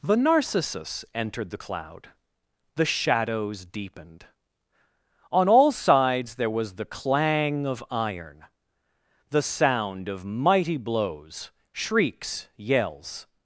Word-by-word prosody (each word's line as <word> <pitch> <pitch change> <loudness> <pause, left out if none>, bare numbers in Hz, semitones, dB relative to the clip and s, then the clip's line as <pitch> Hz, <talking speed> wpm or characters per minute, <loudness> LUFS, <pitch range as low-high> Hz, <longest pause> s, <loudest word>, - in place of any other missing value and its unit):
The 210 +2 +3
Narcissus 245 - +1
entered 110 -3 -5
the - - -10
cloud; - - -10 0.6
the 160 +2 +1
shadows 110 -8 0
deepened; 90 -4 -13 1.1
on 185 +1 +4
all 260 +8 +8
sides 130 - +3
there 120 -3 0
was 110 -2 -4
the - - -9
clang 145 +1 0
of 125 -3 -5
iron, 85 -10 -5 0.8
the 150 0 +2
sound 105 -10 0
of 95 -1 -8
mighty 170 - +2
blows, 105 - -5 0.2
shrieks, - - -1
yells. - - -2
115 Hz, 105 wpm, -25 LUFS, 100-150 Hz, 1.1 s, all